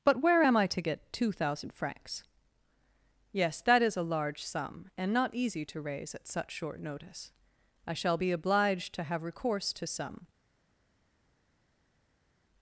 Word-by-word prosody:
But 275 -3 +6
where 340 -1 +7
am 260 -6 +7
I 205 -3 +6
to 185 - -2
get 160 -3 -4
two 230 -5 0
thousand 145 -2 -3
francs?" - - -6 1.1
"Yes, 170 -5 +1
that 245 0 +7
is 220 -5 +3
a 170 -1 -2
large 150 -2 -2
sum, - - -6
and 185 +2 -1
not 250 -1 +2
easy 210 -11 -2
to 155 +1 -9
raise 145 -1 -7
at - - -15
such - - -5
short - - -7
notice." 155 +4 -10 0.6
"I 165 - -3
shall 170 +1 +1
be 180 +1 +1
obliged 190 +2 +2
to 175 - -4
have 165 0 -3
recourse 200 +5 -1
to 170 - -8
some - - -6
180 Hz, 155 wpm, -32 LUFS, 160-225 Hz, 1.1 s, where